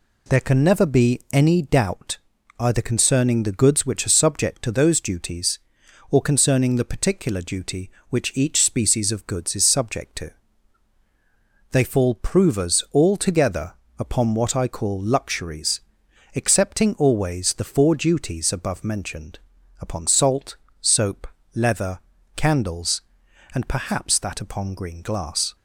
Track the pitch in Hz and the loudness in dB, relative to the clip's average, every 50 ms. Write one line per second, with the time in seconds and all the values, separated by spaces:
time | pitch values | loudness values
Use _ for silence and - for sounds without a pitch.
0 | _ _ _ _ _ - 139 127 - - 131 131 143 165 202 - 202 151 127 127 | _ _ _ _ _ 0 0 0 2 4 4 4 6 4 4 4 2 4 4 4
1 | 120 120 123 - _ _ - 139 143 160 170 175 147 - - 139 110 90 - - | 4 4 2 -2 _ _ 2 4 6 6 4 2 2 2 2 2 2 0 -4 -10
2 | - - - - _ _ _ _ _ _ _ - 120 123 117 127 - - 117 110 | -10 -12 -12 -12 _ _ _ _ _ _ _ -2 0 0 0 0 -2 -2 0 2
3 | - - 143 127 123 123 120 117 107 107 95 - 131 139 147 - - 135 113 - | 2 4 4 4 4 2 2 2 0 -2 2 4 4 4 6 4 -2 -2 -4 -4
4 | - 104 - - - 156 147 - 117 95 - _ - 123 101 123 147 170 160 - | 0 0 2 4 4 2 2 0 -4 -4 -4 _ -6 -4 0 2 2 2 2 0
5 | - 113 95 85 - - 87 85 90 - - - _ _ _ _ _ _ - - | -2 -4 -6 -6 -6 -10 -10 -4 -4 -4 -4 -4 _ _ _ _ _ _ -20 -20
6 | - - - 139 - - 147 131 - 143 135 127 127 127 123 120 117 _ - - | -6 0 0 2 2 2 0 2 2 2 2 2 2 2 2 0 -2 _ -4 -2
7 | - 196 196 - - 120 104 92 87 - 101 92 90 - - 92 92 - _ - | -2 -2 -4 -2 -4 -4 -4 -4 -6 -6 -8 -8 -6 -8 -10 -10 -12 -12 _ -20
8 | _ _ - 120 - - - 135 135 160 - - - - - 131 110 - - 113 | _ _ -4 -4 -4 -2 -2 -2 -2 0 0 0 0 0 0 0 0 0 0 0
9 | 104 95 110 101 _ - 107 87 80 - - 104 - - - 139 123 107 - 85 | -2 -4 -6 -6 _ -8 -8 -6 -6 -6 -2 0 2 2 2 0 -2 -4 -8 -12
10 | - _ _ - 80 78 _ _ _ _ _ _ _ _ _ _ _ _ _ _ | -12 _ _ -14 -14 -14 _ _ _ _ _ _ _ _ _ _ _ _ _ _
11 | _ _ _ _ _ _ _ _ _ _ _ _ _ _ - 131 120 - - 139 | _ _ _ _ _ _ _ _ _ _ _ _ _ _ 0 0 0 2 2 2
12 | 127 127 117 _ - - - 180 196 170 113 98 87 87 - - - _ - 143 | 2 2 0 _ -6 0 2 4 4 4 2 0 -2 -2 -2 -2 -4 _ 2 4
13 | 156 185 208 180 - 185 175 160 143 120 85 76 73 - - _ _ _ _ - | 4 4 2 0 -2 0 2 2 0 0 0 -4 -8 -8 -14 _ _ _ _ -12
14 | 110 - - 127 120 113 110 110 120 117 - 131 127 123 - - 113 101 101 95 | -8 -4 0 0 2 2 2 0 0 0 0 -2 -2 -4 -4 -4 -4 -4 -4 -4
15 | 98 107 127 131 - - - - 95 82 78 78 78 - - - _ _ _ _ | -2 0 0 0 0 -4 -8 -8 -8 -10 -12 -6 -4 -6 -6 -6 _ _ _ _
16 | _ _ _ _ _ _ - 135 - - - - 196 - - - 226 214 - - | _ _ _ _ _ _ -10 -6 0 2 2 2 2 0 0 0 0 0 2 2
17 | 151 135 120 104 98 87 87 90 90 - - - - - - 139 139 160 165 131 | 2 2 4 2 -2 -6 -6 -6 -6 -6 -4 -6 -8 -2 2 4 4 4 2 2
18 | - 160 175 151 - - 87 80 82 - - 90 - 101 90 - - 107 110 104 | 0 0 0 0 -2 -8 -8 -4 -4 -4 -4 -4 -6 -6 -6 -6 -6 -6 -6 -6
19 | 90 - - 80 78 82 - - - _ _ _ _ _ _ - - - - 90 | -8 -10 -12 -12 -16 -16 -20 -20 -20 _ _ _ _ _ _ -16 -10 -8 -8 -6
20 | 82 - - - 143 135 131 139 - - - _ _ _ _ _ - - - - | -2 0 0 2 2 2 0 -2 -6 -12 -20 _ _ _ _ _ -2 0 2 2
21 | 110 101 95 - - - - _ _ _ _ 117 117 120 110 - 101 92 92 - | 0 -2 -2 -8 -14 -18 -18 _ _ _ _ -2 0 0 0 -2 -6 -8 -8 -12
22 | _ _ _ _ _ _ _ - - 151 156 139 107 90 85 85 85 - - - | _ _ _ _ _ _ _ -2 0 2 2 2 0 -2 -6 -6 -6 -6 -6 -6
23 | _ _ _ _ _ _ _ _ - - - 131 117 - 120 131 - - 208 - | _ _ _ _ _ _ _ _ -20 -8 -6 -6 -4 -2 -4 -6 -4 -4 -6 -6
24 | - - - - - 98 - - 107 - - 101 98 95 95 - 95 87 82 85 | -2 -2 -2 -2 -2 -6 -8 -10 -12 -10 -8 -8 -6 -6 -8 -8 -10 -10 -10 -10
25 | 85 - 107 101 82 76 - - - - - _ | -8 -6 -6 -6 -6 -6 -4 -4 -4 -4 -6 _